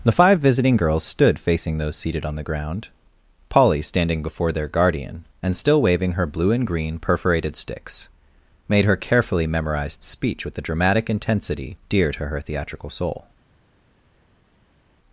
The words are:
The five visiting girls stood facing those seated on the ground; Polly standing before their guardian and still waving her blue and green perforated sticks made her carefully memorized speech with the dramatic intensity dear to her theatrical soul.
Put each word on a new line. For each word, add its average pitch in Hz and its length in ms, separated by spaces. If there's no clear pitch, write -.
The 117 80
five 180 300
visiting 131 380
girls 80 260
stood 107 340
facing 82 380
those 76 220
seated 78 260
on 76 120
the 76 80
ground; 76 440
Polly 98 320
standing 82 400
before 82 280
their 78 180
guardian 85 580
and 90 160
still 151 240
waving 90 300
her 87 140
blue 85 260
and 123 140
green 80 320
perforated 82 600
sticks - 500
made 104 200
her 101 100
carefully 98 500
memorized 78 560
speech - 440
with - 100
the - 60
dramatic 92 500
intensity 98 680
dear 87 240
to 73 180
her 73 140
theatrical - 480
soul. - 400